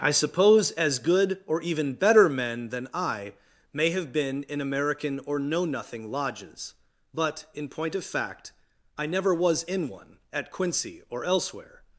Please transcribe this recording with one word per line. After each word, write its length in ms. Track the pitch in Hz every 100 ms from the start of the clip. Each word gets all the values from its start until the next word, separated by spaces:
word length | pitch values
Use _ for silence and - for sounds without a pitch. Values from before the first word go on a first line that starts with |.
I 60 | 143
suppose 600 | 143 147 - 208 220 196
as 260 | - 160 131
good 460 | 123 185 190 185
or 160 | - 165
even 320 | 165 156 143
better 340 | 127 202 220 180
men 420 | 135 120 117 117
than 180 | 123 127
I 420 | 170 170 110 101 - _ _ _
may 200 | 143 165
have 200 | 185 156
been 300 | 147 139 139 139
in 100 | 143
American 600 | 139 139 147 143 147 139 147
or 100 | 147
Know 260 | 143 165
Nothing 460 | 175 127 - 113 110
lodges; 640 | 135 139 107 98 - - _ _ _ _
but, 320 | 143 160 151 -
in 160 | - 143
point 240 | - 160
of 100 | 185
fact, 480 | - 143 107 92 - _ _ _ _ -
I 80 | 151
never 280 | 180 190
was 280 | 170 175 160
in 260 | - 190 147
one, 260 | 92 - 101 _
at 200 | 147 -
Quincy 500 | - 185 160 110 98 -
or 160 | 120 151
elsewhere.... 580 | 185 - 101 82 - -